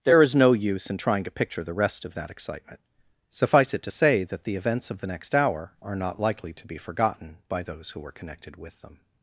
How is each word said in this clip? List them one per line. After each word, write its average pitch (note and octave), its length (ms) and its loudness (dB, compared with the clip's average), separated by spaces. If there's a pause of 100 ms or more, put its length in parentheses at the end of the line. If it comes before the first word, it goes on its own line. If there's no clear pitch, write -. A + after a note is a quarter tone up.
There E3 200 8
is C3 100 4
no C3 200 8
use G2+ 360 -2
in G2 80 -4
trying G2+ 280 0
to F#2 60 -8
picture - 320 -4
the E2+ 120 -6
rest G2+ 300 0
of E2+ 100 -12
that D#2+ 160 -10
excitement. - 480 -10 (500)
Suffice - 440 4
it - 100 -4
to G2 80 -6
say A#2+ 340 2
that F2+ 220 -8
the G2+ 100 -4
events A2+ 360 -4
of G2 80 -8
the G2+ 80 -8
next F#2 280 -6
hour G2 480 0
are G2+ 140 -8
not F#2 240 -4
likely G#2 320 -2
to - 140 -18
be E2 100 -12
forgotten E2 640 -4 (100)
by F2+ 140 -4
those D#2+ 280 -10
who - 80 -12
were D2 140 -12
connected D2+ 420 -14
with E2 260 -18
them. D2 200 -20 (220)